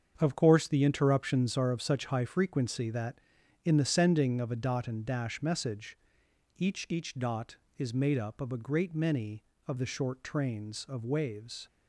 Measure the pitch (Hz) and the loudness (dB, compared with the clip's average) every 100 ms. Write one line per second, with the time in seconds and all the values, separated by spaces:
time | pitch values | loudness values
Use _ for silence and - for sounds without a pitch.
0 | _ - 151 - 165 160 - 143 143 - | _ 0 0 6 8 8 6 2 2 4
1 | 139 139 - 131 120 135 127 123 - 139 | 2 2 2 0 2 0 -2 -2 -2 -2
2 | - 131 120 - 190 - 120 - 113 117 | 0 -2 -2 0 0 0 -2 -2 -4 -4
3 | 117 - _ _ _ _ 175 151 135 - | -6 -10 _ _ _ _ 2 4 4 4
4 | 175 160 131 123 117 117 127 123 120 110 | 6 6 4 0 -2 -2 -2 -2 -2 -6
5 | 110 123 117 - 151 170 131 104 - - | -4 -4 -4 -4 -4 -2 -4 -6 -12 -18
6 | _ _ _ _ _ - 185 - - 170 | _ _ _ _ _ -2 -2 -2 -6 -6
7 | - 131 120 110 117 - _ - 127 123 | -6 -4 -4 -4 -8 -16 _ -8 -4 0
8 | 143 139 107 - 131 123 113 156 185 160 | 2 0 -2 -8 -8 -6 -2 -2 0 0
9 | 160 143 107 107 _ _ - 131 127 - | 0 0 -2 -10 _ _ -8 -4 -4 -2
10 | 131 131 - 147 135 107 107 107 - 131 | -4 -4 -6 -2 -2 -4 -8 -10 -10 -8
11 | 113 151 143 104 113 - - _ | -2 -2 -2 -6 -12 -16 -16 _